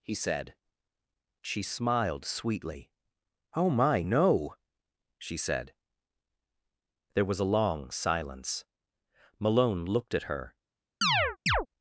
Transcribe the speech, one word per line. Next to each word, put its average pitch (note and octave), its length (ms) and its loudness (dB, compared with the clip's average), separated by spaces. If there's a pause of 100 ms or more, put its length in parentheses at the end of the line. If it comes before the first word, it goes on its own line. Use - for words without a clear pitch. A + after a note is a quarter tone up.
he - 140 -6
said. D2 400 -4 (880)
She - 180 -6
smiled A2 640 0
sweetly. E2 640 -4 (640)
"Oh, F3+ 160 2
my, B2+ 320 4
no," G2+ 560 2 (640)
she - 180 -8
said. C2+ 360 -4 (1400)
There G2+ 100 2
was F#2 160 -2
a G2 120 2
long E2 380 0
silence. C#2+ 760 -4 (760)
Malone A2 440 4
looked G#2 300 -2
at - 140 0
her. C2+ 260 -6 (1300)